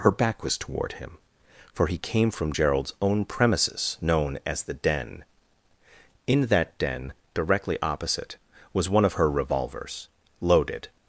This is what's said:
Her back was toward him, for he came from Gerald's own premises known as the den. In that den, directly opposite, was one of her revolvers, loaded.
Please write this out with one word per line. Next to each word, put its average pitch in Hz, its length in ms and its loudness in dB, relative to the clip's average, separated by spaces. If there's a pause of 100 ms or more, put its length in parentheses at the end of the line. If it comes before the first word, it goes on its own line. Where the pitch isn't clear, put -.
Her 98 100 8
back 113 300 -2
was - 160 -4
toward - 360 -8
him, - 260 -14 (560)
for 87 100 2
he 82 140 -4
came 113 320 0
from 78 220 -4
Gerald's 69 500 0
own 101 240 0
premises - 760 0
known 76 460 0
as 73 180 -6
the - 100 -8
den. 69 520 -4 (1000)
In 135 200 2
that 95 320 2
den, 65 340 -4 (220)
directly 87 480 0
opposite, - 560 -6 (360)
was 90 140 0
one 104 160 4
of 92 100 2
her 80 160 2
revolvers, 67 760 -4 (320)
loaded. 87 480 2 (200)